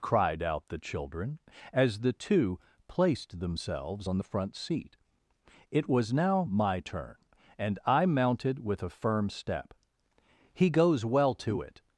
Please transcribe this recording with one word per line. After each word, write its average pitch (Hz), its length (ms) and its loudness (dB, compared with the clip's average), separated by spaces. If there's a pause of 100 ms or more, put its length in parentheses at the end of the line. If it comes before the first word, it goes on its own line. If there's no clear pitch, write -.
cried 85 400 2
out 80 260 -4
the 87 100 -8
children, 82 600 -8 (320)
as 123 280 2
the 123 140 0
two 120 460 0 (280)
placed 170 520 0
themselves 87 680 -6
on 92 120 0
the 95 60 0
front 101 320 -4
seat. - 420 -6 (760)
It 156 180 0
was 120 240 2
now 185 320 2
my 98 380 0
turn, 69 360 -10 (420)
and 104 280 -2
I 139 200 4
mounted 135 540 0
with 104 240 -4
a 90 60 -6
firm 107 400 0
step." - 440 -8 (800)
He 180 160 4
goes 156 360 4
well 131 300 2
to 98 260 -2
it - 200 -16 (160)